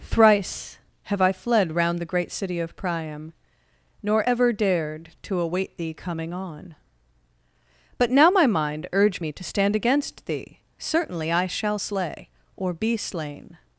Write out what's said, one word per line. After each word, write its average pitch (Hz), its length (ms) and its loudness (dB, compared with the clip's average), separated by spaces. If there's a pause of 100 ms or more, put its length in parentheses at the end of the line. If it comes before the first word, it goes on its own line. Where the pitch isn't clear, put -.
Thrice - 760 2 (240)
have 190 180 -2
I 185 100 4
fled 190 440 0
round 170 240 0
the 170 60 -4
great 180 260 -2
city 180 280 -4
of 170 160 -6
Priam, 160 580 -6 (720)
nor 214 260 2
ever 240 260 2
dared 165 580 -2 (120)
to 185 160 -2
await 175 380 -2
thee 165 160 -4
coming 165 400 -6
on; 170 420 -10 (1200)
but - 140 2
now 285 200 8
my 370 160 4
mind 156 460 0
urge 202 280 2
me 156 140 -4
to - 100 -12
stand 202 320 0
against 254 520 0
thee: - 340 -6 (180)
certainly 165 540 -2
I 180 140 2
shall 208 320 -2
slay, 190 520 -4 (260)
or 185 180 -2
be 220 240 0
slain. 156 600 -8 (220)